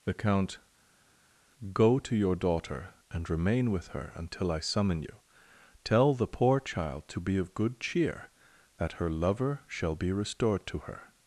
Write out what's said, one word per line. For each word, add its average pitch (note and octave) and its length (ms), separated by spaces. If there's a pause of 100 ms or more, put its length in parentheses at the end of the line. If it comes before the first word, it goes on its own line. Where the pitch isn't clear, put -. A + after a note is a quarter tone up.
the F#2+ 120
Count, G2 420 (1160)
go A2+ 260
to - 160
your G2 200
daughter E2+ 600 (160)
and E2 180
remain G#2 420
with F2+ 180
her - 260
until E2+ 360
I D#2+ 100
summon F#2 420
you. - 180 (640)
Tell C3 300
the A#2 140
poor C3 320
child D2+ 500
to G2 120
be F#2+ 160
of F#2 180
good A2+ 260
cheer! - 500 (460)
that - 240
her E2+ 80
lover G2+ 560
shall D#2+ 300
be F2+ 160
restored G#2 560
to - 100
her!" - 360 (120)